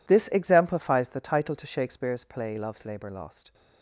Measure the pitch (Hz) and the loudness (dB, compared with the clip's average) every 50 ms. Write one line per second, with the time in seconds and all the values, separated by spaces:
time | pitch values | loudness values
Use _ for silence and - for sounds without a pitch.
0 | _ - 185 220 - - - 196 175 - 185 170 175 170 180 165 - - 135 127 | _ 6 4 4 6 2 0 -2 2 6 6 6 6 4 -2 -4 0 2 2 2
1 | 127 - - 135 - - 160 151 151 - 151 - - - - 147 131 123 - - | 2 0 -6 -10 -4 0 0 0 0 -2 -6 -8 -8 -6 -2 -2 -2 -2 -4 -6
2 | - 123 123 123 - _ - 127 113 110 107 107 104 110 107 - - 110 107 101 | -4 -4 -4 -4 -8 _ -8 -8 -6 -6 -6 -6 -6 -6 -8 -10 -12 -10 -10 -10
3 | 110 101 95 95 85 - - - - - _ _ _ _ _ _ | -10 -12 -10 -10 -12 -12 -14 -18 -20 -20 _ _ _ _ _ _